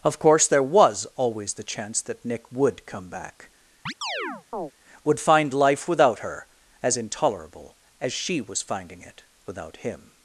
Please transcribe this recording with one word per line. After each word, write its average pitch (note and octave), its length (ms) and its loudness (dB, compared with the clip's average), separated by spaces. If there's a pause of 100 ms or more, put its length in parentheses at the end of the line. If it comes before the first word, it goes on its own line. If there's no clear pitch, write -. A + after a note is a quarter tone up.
Of D3+ 140 0
course D#3 300 6
there C#3+ 160 4
was C3 420 4 (100)
always A2 380 -2
the G#2+ 100 -10
chance A2 400 -6
that - 220 -10
Nick A#2 260 -6
would B2 340 0
come F#2 240 -12
back, - 420 -16 (1500)
would D3+ 140 2
find D#3 340 4
life C#3 340 2
without D3 320 4
her - 280 -10 (360)
as B2+ 140 0
intolerable F#2+ 800 -4 (260)
as B2+ 100 -4
she E3 300 -4
was G2+ 200 -8
finding F#2 400 -10
it - 220 -20 (220)
without F2 320 -12
him. F2 340 -10 (140)